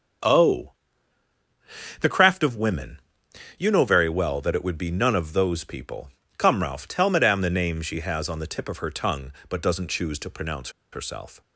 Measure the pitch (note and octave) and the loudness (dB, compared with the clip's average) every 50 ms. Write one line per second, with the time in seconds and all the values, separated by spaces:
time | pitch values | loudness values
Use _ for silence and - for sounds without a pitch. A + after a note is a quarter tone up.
0 | _ _ _ _ - A2 B2+ D#3+ E3+ D3 D#2+ B1+ - - _ _ _ _ _ _ | _ _ _ _ 2 6 6 8 8 6 4 2 -4 -12 _ _ _ _ _ _
1 | _ _ _ _ _ _ _ _ _ _ _ _ _ - - - - - - - | _ _ _ _ _ _ _ _ _ _ _ _ _ -20 -18 -16 -16 -16 -8 -2
2 | - C#3+ - - F#3 F#3+ F#3 - D#3 C3+ A#2+ G#2+ A2 A2 F#2 C#2+ A#1 A1 B1 - | -2 0 4 6 6 6 6 4 0 0 0 0 0 0 0 -2 -6 -10 -14 -18
3 | _ _ _ _ _ _ - - - - - _ E3+ G#3+ G#3+ F3+ C3+ G#2 F#2+ F2+ | _ _ _ _ _ _ -20 -20 -20 -20 -10 _ 0 2 4 4 4 6 6 4
4 | E2 D#2+ D#2+ F2+ F2 D#2 C#2+ C#2+ C2+ F2 E2 D#2+ D#2+ F2+ E2+ D#2 F2+ E2+ E2+ F#2+ | 4 4 2 0 0 0 -2 0 -2 0 -2 0 -2 -2 -4 -2 -4 -4 0 2
5 | A#2 B2+ A2 F#2 E2 D#2 D2+ F#2+ F#2+ F#2 F2 D#2 - - - C2+ B1+ - A#1 G#1 | 2 2 2 0 -2 0 0 0 2 2 0 -4 -6 -10 -12 -12 -10 -10 -12 -12
6 | - - _ _ _ _ _ - - F#3+ C3+ G2 E2+ C#2+ C2+ - - - - - | -12 -16 _ _ _ _ _ 2 2 4 4 4 0 -2 -4 -10 -12 -8 -2 0
7 | F#3 G3+ F#3+ D#3+ B2 A2 G2+ G2 F#2+ F2 F2+ F#2 F2 E2+ D#2+ D#2+ D#2+ - - D#2+ | 0 2 2 4 4 4 2 2 0 0 0 0 0 -2 -2 -4 -6 -6 -8 -6
8 | D2+ F#2+ E2 D#2 D#2 E2+ E2 D#2 D#2+ - - - - - E2 - - D#2 C#2+ - | -6 -4 -4 -4 -4 -6 -6 -6 -6 -6 -8 -8 -8 -8 -8 -6 -8 -8 -6 -4
9 | - G#2 D#2 C#2 C2 C2+ - - - - F2+ E2+ - F#2 F2 - F2+ D#2+ - - | -4 -4 -4 -4 -8 -14 -16 -18 -10 -8 -8 -2 0 -2 -2 -2 -4 -6 -4 -4
10 | F2 D#2+ D2+ C#2+ - - - - D#2+ D#2 D2+ C2+ B1+ - - _ _ _ - - | -4 -4 -4 -6 -8 -12 -10 -8 -8 -8 -8 -8 -10 -14 -16 _ _ _ -12 -12
11 | - - - G1+ G1+ - - - _ _ _ | -10 -10 -10 -12 -14 -16 -20 -20 _ _ _